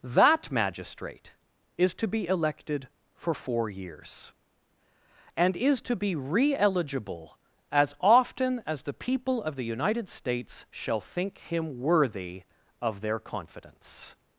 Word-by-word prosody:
That 300 - +6
magistrate - - -4 0.4
is 180 0 +4
to 225 - -1
be 220 -2 -2
elected 155 -5 -1 0.3
for 165 - -2
four 115 -6 -2
years; 95 -6 -11 1.0
and 175 +1 +3
is 270 0 +3
to 245 - -1
be 200 -3 -1
re 205 - +2
eligible 140 - -1 0.3
as 145 0 +4
often 250 +3 +5
as 155 -4 -4
the 145 - -5
people 255 - -1
of 155 -3 -4
the 125 - -3
United 190 - -1
States 125 -7 -5
shall 110 - -2
think 185 - -5
him 160 -7 -4
worthy 110 - +1 0.4
of 110 -4 -2
their 110 +1 -1
confidence. - - -10
155 Hz, 130 wpm, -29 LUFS, -, 1.0 s, That